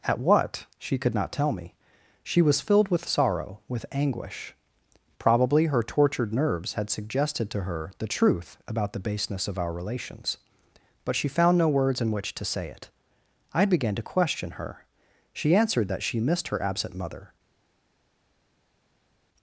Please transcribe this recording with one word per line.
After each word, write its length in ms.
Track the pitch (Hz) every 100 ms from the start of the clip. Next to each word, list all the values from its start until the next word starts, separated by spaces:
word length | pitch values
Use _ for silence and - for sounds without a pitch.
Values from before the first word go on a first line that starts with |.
"At 160 | - 113
what? 460 | 139 190 - - - _
She 180 | - 131
could 160 | 123
not 180 | 107 82
tell 200 | - 147
me. 220 | 98 85 _ _ _ _ _
She 180 | - 175
was 200 | 151 143
filled 280 | - 208 208
with 180 | 175 -
sorrow, 520 | - 123 87 71 95 _
with 180 | 123 -
anguish. 640 | 139 143 - - - - - _ _ _ _ _ _
Probably 480 | - 120 127 147 165
her 160 | 135
tortured 500 | 110 - 143 - 110
nerves 400 | 113 151 87 87
had 160 | - 104
suggested 640 | - 104 135 151 - 104
to 100 | 104
her 300 | 92 82 80 -
the 80 | 110
truth 500 | - 226 92 - - -
about 260 | 110 104
the 60 | 101
baseness 480 | 98 104 - - -
of 120 | 92
our 140 | 85
relations, 640 | 85 92 123 - - - - _ _ _ _ _ _
but 100 | -
she 120 | 131 143
found 300 | - 170 180
no 120 | 160
words 320 | 139 135 127
in 100 | 113
which 220 | 107 -
to 100 | -
say 240 | 104 - 82
it. 200 | - - _ _ _ _ _ _
I 120 | 147
began 280 | 196 175 120
to 80 | 101
question 500 | - - 170 - 87
her; 340 | - 82 - _ _ _ _ _
she 220 | - 147
answered 360 | 185 226 131 98
that 120 | 92
she 160 | - 117
missed 300 | 120 170 -
her 140 | 104
absent 320 | 98 95 90
mother. 400 | 92 87 80 101 _ _ _ _ _ _ _ _ _ _ _ _ _ _ _ _ _ _ _ _ _